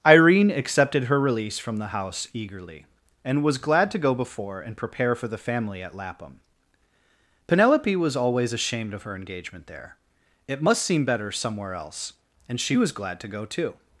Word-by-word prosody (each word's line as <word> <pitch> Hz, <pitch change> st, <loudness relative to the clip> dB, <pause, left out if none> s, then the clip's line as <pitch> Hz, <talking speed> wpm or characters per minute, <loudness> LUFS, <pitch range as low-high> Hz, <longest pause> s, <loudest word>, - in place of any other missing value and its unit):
Irene 170 Hz, +6 st, +10 dB
accepted 140 Hz, -1 st, +2 dB
her 140 Hz, +2 st, +3 dB
release 110 Hz, -6 st, -1 dB
from 115 Hz, -2 st, -6 dB
the 105 Hz, 0 st, -5 dB
house 95 Hz, -4 st, -5 dB
eagerly, 95 Hz, -, -12 dB, 0.4 s
and 140 Hz, +3 st, 0 dB
was 150 Hz, -3 st, +2 dB
glad 155 Hz, +9 st, +3 dB
to 220 Hz, -, -3 dB
go 135 Hz, -5 st, +2 dB
before 100 Hz, -6 st, -7 dB
and 115 Hz, -, -12 dB
prepare 120 Hz, +2 st, -1 dB
for 120 Hz, 0 st, -7 dB
the 110 Hz, -1 st, -7 dB
family 110 Hz, -7 st, -5 dB
at 90 Hz, 0 st, -13 dB
Lapham. 90 Hz, -8 st, -13 dB, 1.1 s
Penelope 215 Hz, -, +5 dB
was 160 Hz, -6 st, 0 dB
always 125 Hz, -2 st, 0 dB
ashamed 115 Hz, -2 st, -3 dB
of 100 Hz, -3 st, -10 dB
her 100 Hz, -2 st, -9 dB
engagement 95 Hz, -2 st, -12 dB
there; -, -, -16 dB, 0.5 s
it 135 Hz, +1 st, -6 dB
must 225 Hz, +8 st, +4 dB
seem 160 Hz, -7 st, +1 dB
better 115 Hz, -5 st, -1 dB
somewhere 100 Hz, -3 st, -5 dB
else 75 Hz, -3 st, -9 dB, 0.4 s
and 120 Hz, -, -4 dB
she -, -, 0 dB
was 245 Hz, -3 st, +3 dB
glad 95 Hz, -3 st, -8 dB
to 105 Hz, -, -13 dB
go 105 Hz, +1 st, -8 dB
too. -, -, -5 dB
120 Hz, 180 wpm, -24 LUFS, 100-140 Hz, 1.1 s, Irene